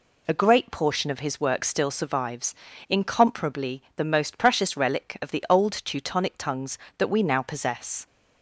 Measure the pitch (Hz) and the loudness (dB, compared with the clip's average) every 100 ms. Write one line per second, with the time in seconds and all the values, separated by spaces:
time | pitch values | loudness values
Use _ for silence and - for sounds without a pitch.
0 | _ _ - 160 202 240 - - 151 - | _ _ -4 2 6 6 4 -2 0 0
1 | 147 135 147 - 143 127 - - 139 - | -4 -4 -6 -2 0 0 -2 0 -2 -2
2 | 147 139 123 120 - - - - - 196 | -2 -2 -4 -6 -8 -8 -20 -20 -2 -2
3 | 190 - 233 - 156 143 131 135 _ - | 0 4 4 4 -4 -2 -6 -6 _ -6
4 | 160 156 147 - - - 190 - 127 143 | 0 0 0 2 2 2 -4 0 0 0
5 | - - 147 - - 185 208 - - 139 | -6 -12 -6 -6 4 4 4 -4 -6 -6
6 | - 180 185 - - 131 135 - - - | -2 -2 -2 -4 -6 -4 -6 -12 -16 -4
7 | - 214 180 131 123 147 127 120 - - | 0 2 2 0 -2 -4 -4 -4 -10 -12
8 | - _ _ _ | -14 _ _ _